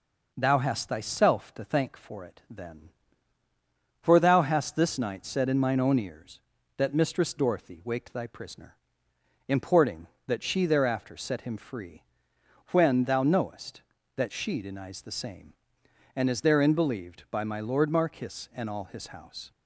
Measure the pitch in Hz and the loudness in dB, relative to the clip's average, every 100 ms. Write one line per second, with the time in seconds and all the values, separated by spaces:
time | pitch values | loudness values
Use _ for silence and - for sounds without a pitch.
0 | _ _ _ - 127 139 131 120 - 110 | _ _ _ -2 2 2 2 -4 -6 -6
1 | - - 202 110 - - - 147 135 - | -6 2 4 4 -6 -16 -2 -2 -2 -10
2 | - 104 87 - _ 104 87 78 82 _ | -16 -14 -14 -20 _ -14 -14 -16 -20 _
3 | _ _ _ _ _ _ _ _ _ _ | _ _ _ _ _ _ _ _ _ _
4 | - 170 170 180 139 156 - - 131 - | 6 6 8 4 4 0 -2 0 0 0
5 | 110 95 - 139 131 135 131 131 131 135 | -6 -6 -6 -2 0 2 2 2 2 0
6 | 95 78 - - _ _ _ - 135 147 | -2 -12 -20 -20 _ _ _ -4 -2 2
7 | 160 - 165 - 131 104 - 85 98 120 | 0 0 -4 0 -2 -2 -8 -14 -6 -6
8 | - 127 117 - 98 - 82 _ _ _ | -6 -10 -10 -12 -16 -16 -20 _ _ _
9 | _ _ _ _ - 135 - 180 131 80 | _ _ _ _ -2 -2 4 4 4 0
10 | 80 _ - 117 - 190 175 151 127 113 | -16 _ -6 -4 -2 -2 2 2 2 -2
11 | - - - 127 127 107 - 123 87 78 | -8 -16 -8 -6 -6 -10 -10 -12 -12 -16
12 | _ _ _ _ _ _ _ 180 160 127 | _ _ _ _ _ _ _ 4 6 4
13 | 127 131 135 180 92 - - - _ _ | 2 2 4 2 0 -8 -20 -20 _ _
14 | _ - 117 - - 151 98 98 95 95 | _ -6 -6 -4 -6 -6 -6 -10 -12 -14
15 | - - 120 87 80 _ _ _ _ _ | -12 -10 -10 -14 -20 _ _ _ _ _
16 | _ - 131 120 160 151 143 156 156 107 | _ -2 -2 2 4 4 4 4 0 -2
17 | 87 - - 110 107 107 107 135 151 165 | -8 -18 -8 -6 -4 -6 -2 0 2 2
18 | 160 - 110 - - - 110 104 95 107 | -2 -6 -12 -12 -14 -10 -8 -8 -10 -14
19 | - 87 - - - _ | -14 -16 -16 -18 -18 _